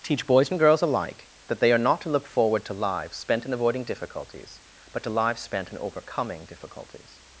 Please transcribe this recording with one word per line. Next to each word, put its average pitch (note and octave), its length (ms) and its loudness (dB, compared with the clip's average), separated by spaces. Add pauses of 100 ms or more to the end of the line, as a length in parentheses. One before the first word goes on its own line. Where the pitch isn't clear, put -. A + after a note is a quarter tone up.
Teach C#3+ 220 -2
boys C3 240 6
and F3+ 100 -2
girls D#3 220 6
alike A#2+ 480 -2 (180)
that A2 120 -4
they A#2+ 120 6
are A#2 120 4
not C#3 180 2
to - 80 -6
look D3 160 0
forward A2 400 2
to - 80 -8
lives F#2+ 440 -4
spent A#2+ 280 -2
in C3 80 -4
avoiding A#2+ 300 0
difficulties, - 760 -10 (320)
but B2 120 -6
to A#2 80 -4
lives A2+ 320 -2
spent F#2+ 260 -6
in G#2 80 -12
overcoming F#2+ 680 -8
difficulties. - 760 -18 (200)